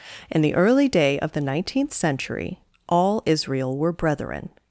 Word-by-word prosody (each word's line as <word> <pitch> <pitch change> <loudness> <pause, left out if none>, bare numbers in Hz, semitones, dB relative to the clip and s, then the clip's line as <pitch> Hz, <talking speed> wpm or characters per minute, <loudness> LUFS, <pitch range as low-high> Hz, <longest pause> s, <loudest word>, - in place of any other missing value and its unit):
In 160 - +1
the 150 - +2
early 250 +11 +5
day 145 - +3
of - - -4
the 150 - -4
nineteenth 185 - -2
century, 165 +4 -3 0.3
all 190 +6 +2
Israel 135 -4 -1
were 165 +4 0
brethren. 160 -3 -4
160 Hz, 155 wpm, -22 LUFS, 145-185 Hz, 0.3 s, early